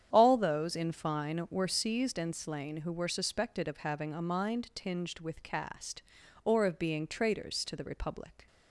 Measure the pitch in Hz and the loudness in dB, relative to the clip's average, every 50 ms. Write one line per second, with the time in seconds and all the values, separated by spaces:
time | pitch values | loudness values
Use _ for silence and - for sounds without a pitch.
0 | _ - - 214 226 254 262 240 202 165 147 151 156 175 - 170 165 165 156 - | _ 6 8 10 10 10 8 6 4 2 2 2 0 -2 -2 0 -2 -2 -2 -2
1 | - 160 151 151 147 151 160 170 170 - - 190 190 180 - - - 220 220 240 | -2 0 0 0 -2 -2 -2 -2 -4 -2 -2 -2 0 2 0 0 0 0 0 0
2 | 262 254 - - 165 170 160 - - 165 151 147 139 147 151 160 151 175 170 170 | 0 0 -2 -2 -2 -2 -4 -4 -6 -6 -6 -4 -6 -6 -6 -6 -6 -6 -2 -2
3 | 175 175 - - 180 - - - 214 - - - 160 151 147 - - 156 147 147 | -2 -2 0 -2 -2 -2 0 -2 -2 -2 -2 -4 -4 -4 -4 -4 -4 -4 -2 -2
4 | 151 151 156 170 170 170 175 180 196 214 226 240 233 - _ - - 196 180 175 | -4 -4 -4 -2 -2 0 0 0 0 0 -2 -4 -4 -6 _ -8 -6 -4 -4 -2
5 | 175 165 - - 165 160 160 - - - - 156 - - - - - - - - | -4 -6 -8 -8 -8 -8 -8 -8 -10 -6 -6 -6 -6 -6 -10 -12 -12 -12 -12 -12
6 | _ - - - - - - - _ 214 226 226 208 185 160 - 170 160 156 151 | _ -20 -20 -20 -20 -20 -20 -4 _ 4 4 6 4 2 2 0 0 0 0 0
7 | 156 - - - 226 220 202 - - - - - - - - 151 139 - - - | -2 -4 -2 0 0 0 0 -2 -4 -6 -6 -6 -6 -6 -6 -8 -8 -8 -6 -4
8 | - 156 - - - - - - - - _ _ _ _ | -4 -6 -4 -6 -14 -16 -20 -20 -20 -20 _ _ _ _